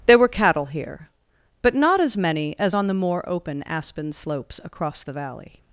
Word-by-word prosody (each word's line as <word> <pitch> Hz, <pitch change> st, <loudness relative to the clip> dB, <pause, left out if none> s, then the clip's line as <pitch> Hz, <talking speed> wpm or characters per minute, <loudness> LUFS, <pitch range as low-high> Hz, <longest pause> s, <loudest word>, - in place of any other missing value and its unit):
There 240 Hz, 0 st, +11 dB
were 245 Hz, +1 st, +6 dB
cattle 170 Hz, -10 st, +3 dB
here, 150 Hz, +2 st, -10 dB, 0.5 s
but 245 Hz, 0 st, +4 dB
not 335 Hz, +7 st, +5 dB
as 275 Hz, -11 st, +1 dB
many 155 Hz, -5 st, -1 dB
as 205 Hz, 0 st, +1 dB
on 200 Hz, -1 st, +1 dB
the 195 Hz, -, 0 dB
more 180 Hz, -2 st, -2 dB
open 155 Hz, -5 st, -5 dB
aspen 155 Hz, -1 st, -5 dB
slopes 145 Hz, -4 st, -7 dB
across 155 Hz, -4 st, -6 dB
the 145 Hz, -, -11 dB
valley. 140 Hz, -, -11 dB
165 Hz, 190 wpm, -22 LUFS, 150-205 Hz, 0.5 s, There